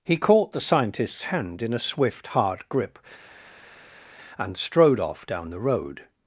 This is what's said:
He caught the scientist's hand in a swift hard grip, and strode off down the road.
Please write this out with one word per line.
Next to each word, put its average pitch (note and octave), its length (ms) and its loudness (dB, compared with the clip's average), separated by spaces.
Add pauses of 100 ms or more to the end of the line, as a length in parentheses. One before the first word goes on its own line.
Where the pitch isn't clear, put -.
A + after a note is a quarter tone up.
He E3+ 140 0
caught G#3 340 4
the D#3 80 -6
scientist's A#2+ 640 0
hand F#2+ 380 -6
in A2+ 120 -4
a A#2+ 60 -4
swift - 480 -2
hard G2 420 0
grip, A#2 280 -4 (1400)
and F#2+ 180 -6
strode D3+ 440 4
off D#2 260 -6
down E2+ 240 -6
the F2 80 -10
road. F#2 460 -4 (220)